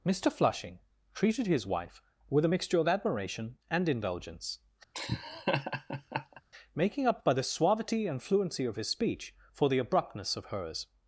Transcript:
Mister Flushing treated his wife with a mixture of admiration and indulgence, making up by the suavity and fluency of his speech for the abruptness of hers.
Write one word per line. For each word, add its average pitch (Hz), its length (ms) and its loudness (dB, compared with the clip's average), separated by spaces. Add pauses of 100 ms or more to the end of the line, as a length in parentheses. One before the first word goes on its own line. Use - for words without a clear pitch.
Mister 196 280 2
Flushing 95 480 0 (340)
treated 220 320 2
his 139 220 2
wife 87 340 -4 (260)
with 143 160 4
a 165 120 4
mixture 180 260 2
of 160 80 4
admiration 120 680 -2 (120)
and 175 200 0
indulgence, 90 720 -4 (2250)
making 208 300 0
up - 180 0
by 143 80 6
the 127 100 2
suavity 220 640 2
and 135 160 -4
fluency 190 420 0
of 113 120 -2
his 110 120 -4
speech - 460 -2 (160)
for 139 200 2
the 131 80 4
abruptness 123 580 -2
of 101 100 -10
hers. 87 420 -6 (200)